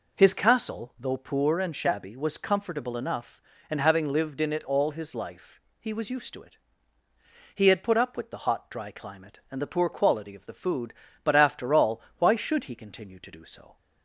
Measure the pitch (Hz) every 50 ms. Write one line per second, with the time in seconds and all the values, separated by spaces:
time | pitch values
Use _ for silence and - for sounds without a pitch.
0 | _ _ _ - 190 185 - - - 214 254 240 - - - 90 117 - _ -
1 | 120 127 131 127 _ - 143 139 143 147 160 180 190 175 151 - - 175 180 202
2 | - 98 113 131 143 156 - - - - 202 202 - - 160 147 120 123 120 120
3 | 127 160 151 120 - - - _ _ _ _ _ _ _ 156 143 139 156 156 165
4 | 156 143 139 156 160 156 143 135 156 151 151 156 - 139 139 139 143 156 139 160
5 | 160 - - 117 98 87 90 85 - - - _ _ _ _ _ _ 220 214 214
6 | 214 - 247 254 - - - - - - _ _ _ _ _ _ _ _ _ _
7 | _ _ _ _ _ _ _ - - - _ - 196 190 190 185 - - 226 220
8 | 240 - - - 110 _ - 107 - 131 117 - _ _ - 120 104 104 - -
9 | - 101 98 95 95 95 - - _ _ 139 131 143 139 - 175 175 170 - -
10 | 208 190 135 107 - 208 196 190 - - - - - 185 170 131 120 117 - -
11 | - - _ _ _ 151 143 147 151 139 - - 127 123 147 156 127 110 113 -
12 | - _ _ _ 170 185 233 220 - - 311 294 - - 120 - 110 107 - -
13 | 110 95 92 90 - - 85 82 85 - - - - - - _ _ _ _ _